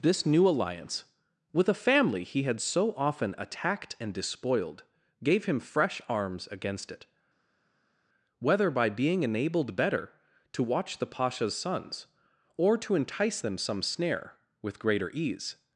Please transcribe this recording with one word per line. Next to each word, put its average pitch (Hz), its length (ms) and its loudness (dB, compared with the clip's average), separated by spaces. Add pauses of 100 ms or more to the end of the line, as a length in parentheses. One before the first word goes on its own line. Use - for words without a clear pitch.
This 165 240 2
new 165 240 8
alliance 90 540 -2 (500)
with 180 160 4
a 202 60 2
family 214 480 4
he 135 180 -2
had 123 180 0
so 208 340 0
often 139 440 -2
attacked - 640 -4
and 104 160 -6
despoiled 92 680 -2 (400)
gave 180 220 2
him 147 140 0
fresh - 500 -2
arms 98 380 -2
against 98 420 -6
it, - 160 -14 (1300)
whether 185 320 4
by 123 180 2
being 143 360 2
enabled 123 520 0
better 151 380 -2 (400)
to 131 100 0
watch 131 360 -2
the 120 120 -4
pasha's 123 460 -2
sons, - 500 -6 (480)
or 208 220 4
to 208 180 0
entice 202 460 0
them 98 180 -4
some 101 240 -4
snare - 560 -4 (240)
with 107 180 -6
greater 101 340 0
ease. 143 440 -6 (180)